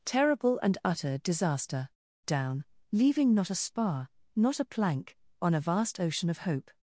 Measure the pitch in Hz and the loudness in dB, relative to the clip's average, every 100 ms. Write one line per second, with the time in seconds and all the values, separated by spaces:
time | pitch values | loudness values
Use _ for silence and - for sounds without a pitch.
0 | - 254 294 285 247 247 - 190 180 170 | -2 2 2 2 0 2 0 0 0 -2
1 | 143 135 - 165 180 139 - 135 135 _ | -2 -4 -4 -2 0 -2 -4 -8 -8 _
2 | _ _ - 143 131 135 - - _ 208 | _ _ -4 -2 -2 -6 -8 -20 _ 2
3 | 269 294 269 214 185 190 - - 220 135 | 2 4 4 4 2 -4 -6 -2 -2 -2
4 | 131 _ _ - 233 285 269 - 196 135 | -6 _ _ 0 0 0 -4 0 0 0
5 | - _ - _ 175 160 156 185 226 - | -6 _ -20 _ 0 0 2 0 -2 -2
6 | 170 - 170 165 190 139 - _ _ | -4 -2 -2 -2 -2 -4 -6 _ _